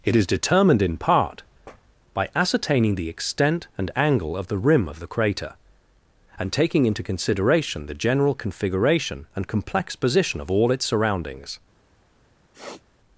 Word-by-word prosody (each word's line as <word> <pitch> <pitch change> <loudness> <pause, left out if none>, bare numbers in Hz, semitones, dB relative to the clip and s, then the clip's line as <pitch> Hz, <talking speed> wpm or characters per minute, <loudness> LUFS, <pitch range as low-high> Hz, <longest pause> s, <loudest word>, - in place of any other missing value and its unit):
It - - +1
is 110 -4 +5
determined 180 - +4
in 85 -4 0
part - - +1 0.7
by - - -2
ascertaining 150 - +2
the 85 -3 -5
extent 150 - -1
and 95 -3 -4
angle 130 - +1
of 95 -1 -6
the 100 - -3
rim 125 - +3
of 75 +2 -14
the 85 - -12
crater 105 -1 -2 0.9
and 95 +1 -5
taking 155 -3 +2
into 110 +1 -2
consideration 95 - 0
the 75 - -9
general 130 - +1
configuration 100 - -1
and - - -5
complex. - - -3
position - - +1
of 70 - -13
all 110 +6 +3
its 130 0 0
surroundings. 95 - -2
110 Hz, 140 wpm, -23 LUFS, 90-140 Hz, 0.9 s, is